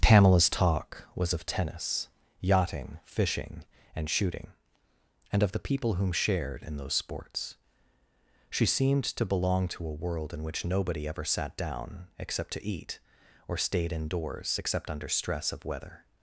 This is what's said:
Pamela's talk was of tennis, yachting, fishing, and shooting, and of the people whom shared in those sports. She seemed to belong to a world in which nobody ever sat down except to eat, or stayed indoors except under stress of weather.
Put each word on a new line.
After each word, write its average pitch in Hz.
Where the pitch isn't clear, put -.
Pamela's 95
talk -
was 90
of 82
tennis, -
yachting, 85
fishing, -
and 78
shooting, -
and 101
of 98
the -
people 127
whom 92
shared 73
in 76
those 69
sports. -
She -
seemed 135
to -
belong 92
to -
a 78
world 80
in 78
which 80
nobody 87
ever 78
sat 73
down 80
except -
to -
eat, 98
or 87
stayed 82
indoors 80
except -
under 71
stress -
of 78
weather. 69